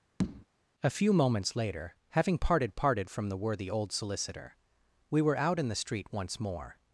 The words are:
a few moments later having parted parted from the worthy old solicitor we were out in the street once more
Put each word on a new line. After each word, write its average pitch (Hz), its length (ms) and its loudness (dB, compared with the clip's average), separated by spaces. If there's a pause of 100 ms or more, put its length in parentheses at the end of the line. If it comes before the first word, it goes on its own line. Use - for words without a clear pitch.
(840)
a 143 80 2
few 208 200 2
moments 127 440 4
later 92 400 -4 (160)
having 165 260 2
parted 131 380 2
parted 110 340 2
from 104 200 -4
the 95 80 -2
worthy 98 340 -4
old 107 220 -2
solicitor - 640 -6 (520)
we 151 140 4
were 143 160 2
out 170 220 0
in 127 80 0
the 107 80 -2
street - 360 -4
once 98 280 -6
more 90 380 -6 (140)